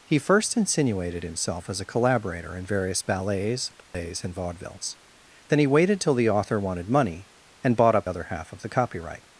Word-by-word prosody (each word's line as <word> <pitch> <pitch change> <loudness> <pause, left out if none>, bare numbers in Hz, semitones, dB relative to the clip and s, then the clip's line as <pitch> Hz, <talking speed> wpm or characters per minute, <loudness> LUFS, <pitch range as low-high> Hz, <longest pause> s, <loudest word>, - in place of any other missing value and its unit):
He 155 - +2
first 195 - +3
insinuated 105 - +1
himself 85 -2 -4
as - - -3
a - - -7
collaborator 105 -8 0
in 90 - -9
various 95 -2 -1
ballets, 105 +5 -2
plays, 85 0 -8
and 90 - -7
vaudevilles; 90 -2 -8 0.5
then 150 - +4
he 145 - +6
waited 180 +8 +5
till 150 -4 +3
the 120 -2 +3
author 105 +1 +1
wanted 95 -1 -5
money 105 - +1 0.3
and 125 -4 +3
bought 115 -2 +7
up 100 - +1
other 90 -2 -5
half - - -9
of - - -16
the - - -8
copyright. - - -3
105 Hz, 185 wpm, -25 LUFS, 90-130 Hz, 0.5 s, bought